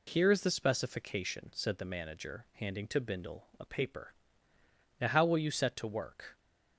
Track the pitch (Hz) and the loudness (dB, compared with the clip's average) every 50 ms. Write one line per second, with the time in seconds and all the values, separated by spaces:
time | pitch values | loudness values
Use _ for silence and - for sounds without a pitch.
0 | _ - - 165 180 196 208 190 - 185 - - - 139 127 - - - - 117 | _ 0 4 6 8 8 6 6 4 0 0 2 2 2 2 2 0 -2 -4 -8
1 | - - - 101 90 - - - - - - - - 117 98 - 95 92 92 87 | -8 -4 -4 -2 -2 -2 -6 -6 -10 -10 -8 -2 0 0 0 0 -4 -4 -4 -4
2 | 82 78 78 78 - 76 69 110 - _ _ - 113 101 95 101 104 107 - 143 | -4 -6 -8 -8 -8 -8 -8 -10 -12 _ _ -6 -4 -4 -4 -4 -6 -2 -2 -2
3 | 123 110 98 90 87 85 80 - - _ - - - _ - - 135 - - - | 0 0 -4 -4 -4 -8 -10 -12 -14 _ -18 -18 -16 _ -4 -4 -4 -4 -4 -14
4 | - - - _ _ _ _ _ _ _ _ _ _ _ _ _ _ _ _ _ | -14 -14 -20 _ _ _ _ _ _ _ _ _ _ _ _ _ _ _ _ _
5 | 123 113 117 156 165 170 165 160 156 151 - - 135 120 - - - 110 101 107 | -2 4 4 6 6 6 4 2 2 -2 0 0 0 0 0 -2 -6 -4 -4 -4
6 | 85 - - - - - - _ _ _ _ _ _ _ _ | -6 -6 -12 -16 -18 -18 -18 _ _ _ _ _ _ _ _